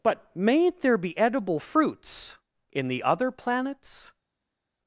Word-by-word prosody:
"But 220 -3 -1
mayn't 315 - +3
there 250 -4 +5
be 180 -3 -6
edible 215 - +1
fruits 315 - -1 0.3
in 135 -2 -3
the 125 -1 -3
other 255 0 +2
planets?" 255 +3 -5
245 Hz, 125 wpm, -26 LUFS, 185-275 Hz, 0.3 s, there